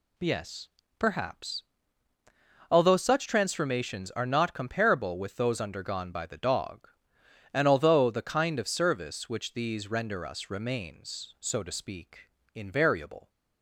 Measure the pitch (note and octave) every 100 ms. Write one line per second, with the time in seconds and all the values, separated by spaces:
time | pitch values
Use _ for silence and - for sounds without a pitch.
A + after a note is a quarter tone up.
0 | _ _ F3 G#2 D#2+ - - _ _ _
1 | A3 F3 E2+ - - - _ _ _ _
2 | _ _ _ _ _ _ - E3 F3 F#3
3 | - C4+ - G#3+ G3 - D3 B2 A#2+ G2+
4 | F#2 - B2 C#3 F3 - B2+ - A3+ D#3+
5 | G2 F2 G2 - A#2+ A2+ G#2 F#2+ F#2 F#2+
6 | F#2 E2+ E2+ - B2 B2 C2 - _ _
7 | _ _ _ _ _ C3+ C#3+ C#3 D#3+ D#3+
8 | B2+ A2+ - D#3 E3 C#3+ G#2 - F3 A#2
9 | D2+ - - A2+ - - A#2 A2 G2 A2+
10 | A2+ G2 D2+ C#2+ - G2 A#2 C3 E2+ C#2
11 | - - - _ - A#2 F2 - - F#2
12 | - - - _ _ A2+ G2+ C3 D#3 F#2
13 | D2 - _ _ _ _